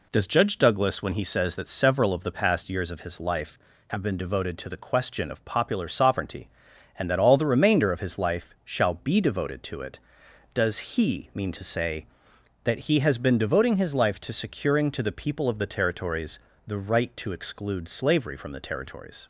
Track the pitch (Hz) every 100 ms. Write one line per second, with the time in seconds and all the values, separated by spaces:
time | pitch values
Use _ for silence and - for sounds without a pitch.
0 | _ 113 98 156 202 - 127 104 98 -
1 | 101 92 95 104 90 90 - - 131 135
2 | 107 87 104 - 98 87 - 95 85 82
3 | 90 - 85 85 78 - _ _ _ 107
4 | 101 92 90 98 92 85 95 87 - 127
5 | - - 78 67 - 117 117 101 87 -
6 | 131 127 76 - - _ - - - -
7 | 90 90 110 139 151 123 202 208 101 87
8 | 92 - 90 87 - _ - - 92 85
9 | 127 196 170 90 71 65 - 78 65 -
10 | _ _ - - _ - 113 104 - -
11 | 202 87 - - 98 - - - 85 78
12 | - _ _ _ _ _ - 113 - 151
13 | 151 120 127 120 107 170 240 196 180 139
14 | 110 101 - - 110 - 147 147 147 139
15 | 104 - 151 143 131 107 98 - 90 87
16 | 90 82 78 - _ _ - 104 98 117
17 | 120 - 107 87 - - 101 95 85 -
18 | 135 170 113 69 78 69 - 67 67 -
19 | 50 -